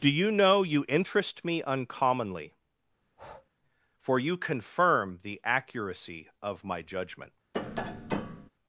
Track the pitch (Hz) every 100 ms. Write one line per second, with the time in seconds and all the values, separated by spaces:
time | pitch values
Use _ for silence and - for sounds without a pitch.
0 | 143 147 202 208 190 202 185 147 123 147
1 | 190 208 185 - 170 165 - 135 123 -
2 | 131 127 107 90 76 _ _ _ _ _
3 | _ _ - - _ _ _ _ _ _
4 | - 127 139 180 - 135 - - 180 139
5 | 98 87 104 101 110 127 - 123 101 87
6 | - 82 76 _ 104 92 98 87 80 92
7 | 92 - 67 _ _ - - - - -
8 | - - - - - _